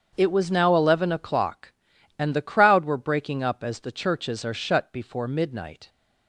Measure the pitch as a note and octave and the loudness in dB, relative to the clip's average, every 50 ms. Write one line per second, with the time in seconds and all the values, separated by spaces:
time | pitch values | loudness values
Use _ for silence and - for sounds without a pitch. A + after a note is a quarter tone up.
0 | _ _ _ - F#3+ F3+ F3+ G3 F#3 E3+ F#3 F3+ F3 F3 F3+ E3 D#3 D#3 E3 E3 | _ _ _ 0 0 2 2 -2 -2 0 0 2 4 4 4 4 6 4 4 2
1 | F3+ F3 E3 D#3+ - - D3+ B2 G2+ F2 - _ - - _ _ _ _ _ _ | 2 -2 -2 -4 -4 -2 -2 0 0 -2 -6 _ -20 -20 _ _ _ _ _ _
2 | _ _ _ - D3 D3+ C#3 D3 - - - A3 G#3 G#3+ G3+ F#3 D#3 D3 D3+ C3 | _ _ _ -4 -4 -2 -2 -2 -4 -2 4 6 6 8 6 4 4 0 -4 -4
3 | - - D3+ D3 - - C#3+ C3+ C3 B2+ A#2 _ - A#2+ A2+ - - B2+ - - | -2 -2 -2 -2 -2 -4 -6 -2 -2 -2 -4 _ -6 -8 -8 -8 -10 -12 -12 -4
4 | - F#3 E3+ - - - A#2 A2 - A#2 A2 - - - F3 C#3 - _ - B2+ | -2 -2 -2 -2 -4 -6 -6 -6 -6 -8 -6 -6 -2 0 0 0 0 _ -14 -14
5 | A#2 _ - B2 A#2+ B2 C3+ D#3 E3 D3+ B2+ A2 E2+ D#2 D#2+ _ - _ _ _ | -14 _ -8 -6 -6 -4 -2 -4 -4 -4 -4 -10 -10 -10 -14 _ -20 _ _ _
6 | _ _ _ _ _ | _ _ _ _ _